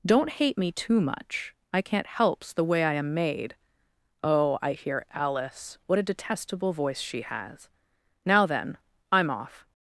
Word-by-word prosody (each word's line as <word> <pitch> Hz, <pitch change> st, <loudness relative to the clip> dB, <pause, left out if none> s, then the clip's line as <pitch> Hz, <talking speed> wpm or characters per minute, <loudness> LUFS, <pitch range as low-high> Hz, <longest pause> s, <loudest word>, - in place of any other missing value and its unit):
Don't 255 Hz, +10 st, +6 dB
hate 290 Hz, -7 st, +1 dB
me 180 Hz, -3 st, 0 dB
too 230 Hz, +6 st, +2 dB
much; 140 Hz, -9 st, -3 dB, 0.2 s
I 185 Hz, -, +4 dB
can't 205 Hz, +1 st, -2 dB
helps 225 Hz, -5 st, +1 dB
the 170 Hz, -, +1 dB
way 165 Hz, 0 st, +3 dB
I 155 Hz, -1 st, +3 dB
am 145 Hz, 0 st, -2 dB
made. 165 Hz, -2 st, -2 dB, 0.7 s
Oh; 150 Hz, -2 st, +3 dB
I 140 Hz, -2 st, 0 dB
hear 135 Hz, -1 st, -4 dB
Alice. 135 Hz, -2 st, -4 dB
What 185 Hz, +2 st, +4 dB
a 205 Hz, -, +3 dB
detestable 195 Hz, -1 st, -3 dB
voice 145 Hz, -4 st, -2 dB
she -, -, -4 dB
has! -, -, -9 dB, 0.6 s
Now 200 Hz, +1 st, +7 dB
then, -, -, -3 dB, 0.3 s
I'm 190 Hz, -4 st, +6 dB
off." -, -, -8 dB
175 Hz, 165 wpm, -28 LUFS, 145-200 Hz, 0.7 s, Now